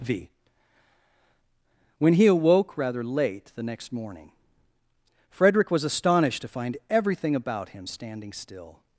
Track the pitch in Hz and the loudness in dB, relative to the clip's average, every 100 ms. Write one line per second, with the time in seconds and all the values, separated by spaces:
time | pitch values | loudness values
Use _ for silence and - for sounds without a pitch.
0 | 120 104 78 _ _ _ _ _ _ _ | -4 -6 -8 _ _ _ _ _ _ _
1 | _ _ _ _ _ _ _ _ _ _ | _ _ _ _ _ _ _ _ _ _
2 | 151 170 214 175 160 185 190 - 131 123 | 4 6 6 6 6 4 2 -4 -4 -4
3 | 117 139 131 98 - - 117 113 - 120 | -4 -2 -2 -4 -16 -10 -10 -10 -10 -10
4 | 110 85 76 _ _ _ _ _ _ _ | -10 -14 -20 _ _ _ _ _ _ _
5 | _ _ _ - 190 208 202 165 143 - | _ _ _ 2 4 4 0 -2 -2 -2
6 | 180 175 147 - 120 131 120 120 _ 220 | 2 4 2 -2 -10 -8 -8 -8 _ 0
7 | 202 185 156 139 120 110 92 101 92 - | 0 -4 -2 -4 -4 -8 -8 -12 -16 -14
8 | 117 110 104 101 - 95 82 80 _ | -12 -12 -14 -16 -16 -18 -18 -20 _